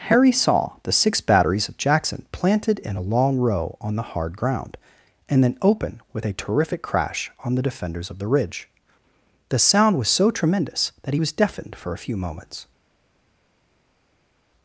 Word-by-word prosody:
Harry 245 +5 +6
saw 255 +1 +2
the - - -6
six 215 -3 +4
batteries 105 +3 +3
of - - -17
Jackson 150 +3 0
planted 210 +3 0
in 105 - -7
a 95 - -5
long 125 +8 +1
row 100 -9 -1
on 105 0 -4
the 115 +1 -7
hard 80 0 -5
ground, 125 +5 -4 0.5
and 130 -2 +4
then 125 - 0
open 195 - +1
with 110 -1 -5
a 105 - -2
terrific 150 +10 -2
crash - - -3
on 125 +1 -1
the 130 - -1
defenders 90 -9 -6
of 95 - -14
the 100 - -5
ridge. 140 -1 -1 0.8
The 130 - -1
sound 205 - +6
was 115 -6 -2
so 200 +4 +5
tremendous 170 - 0
that 140 - -5
he 145 - +1
was 155 -1 -1
deafened 205 +5 -2
for - - -8
a - - -11
few - - -7
moments. 90 -4 -9
130 Hz, 170 wpm, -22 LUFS, -, 0.8 s, Harry